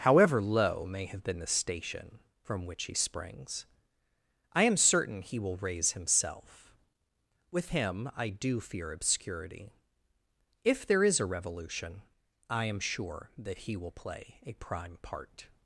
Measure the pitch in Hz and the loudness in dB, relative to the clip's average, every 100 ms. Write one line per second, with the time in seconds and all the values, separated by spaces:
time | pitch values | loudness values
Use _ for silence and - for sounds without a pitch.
0 | 127 147 196 123 101 110 98 87 95 95 | 10 10 8 6 4 4 4 2 -6 -6
1 | 95 98 95 87 85 - - 85 - 85 | -6 -6 -4 -4 -2 -2 0 -6 -6 -10
2 | 82 - _ _ - 101 87 85 - - | -12 -20 _ _ -8 -6 -6 -8 -6 -2
3 | - - 87 - 135 - - _ _ _ | -2 -4 -10 -12 -12 -12 -12 _ _ _
4 | _ _ _ _ _ 170 226 202 - 175 | _ _ _ _ _ 4 4 6 6 6
5 | - 101 - 120 98 92 95 87 82 101 | 0 -8 -6 -4 -2 -2 -4 0 0 0
6 | 85 - 80 73 - - - _ _ _ | 2 2 2 -8 -18 -20 -20 _ _ _
7 | _ _ _ _ _ 175 - 165 101 92 | _ _ _ _ _ -4 0 0 0 -2
8 | 127 - 117 101 131 120 - 95 80 78 | -6 -4 -6 -2 -2 -2 -4 -8 -6 -4
9 | - - - 85 87 82 104 _ _ _ | 0 0 -2 -8 -10 -14 -18 _ _ _
10 | _ _ _ _ _ _ 233 262 - 196 | _ _ _ _ _ _ 2 2 2 4
11 | 202 - 95 90 87 85 82 - 85 92 | 6 4 2 -2 -4 -8 -8 -8 -8 -12
12 | - _ _ _ - 117 113 101 - - | -18 _ _ _ -4 -2 0 -2 -4 -4
13 | 90 76 - - 101 92 - 98 87 - | -6 -8 -12 -12 -10 -8 -6 -6 -6 -10
14 | - - - - - 110 - 87 87 87 | -10 -10 -14 -16 -14 -12 -6 -6 -6 -14
15 | - 73 65 - - _ | -10 -10 -10 -18 -20 _